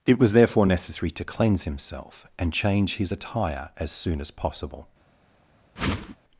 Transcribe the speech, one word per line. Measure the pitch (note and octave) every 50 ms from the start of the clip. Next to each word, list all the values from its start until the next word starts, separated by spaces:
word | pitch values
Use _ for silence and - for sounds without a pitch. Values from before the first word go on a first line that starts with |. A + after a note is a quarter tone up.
| _
It | - B2+
was | A#2 C3 G#2+ G#2
therefore | A#2 A#2+ A2 - A2+ G2+
necessary | F#2+ F#2 E2+ - - - - F2+ E2
to | - - F2
cleanse | - - - A2+ A2 G2+ F2 -
himself | E2 C#2+ C#2+ - - - C2+ - - - - - - _ -
and | F2+ E2+
change | D#2+ - - G#2 G2 G2+ G2 F#2 -
his | - G2+ E2+
attire | G2 - - - - A#2 G#2 E2+ D2 C2+ C#2+ D#2 _ -
as | - E2+
soon | - - - F#2+ E2 C#2+
as | D2 -
possible. | - - - D#2+ - - - - - C2 - - _ _ _ _ _ _ _ _ _ _ _ _ _ _ _ _ _ - - - - - - - - _ _ _ _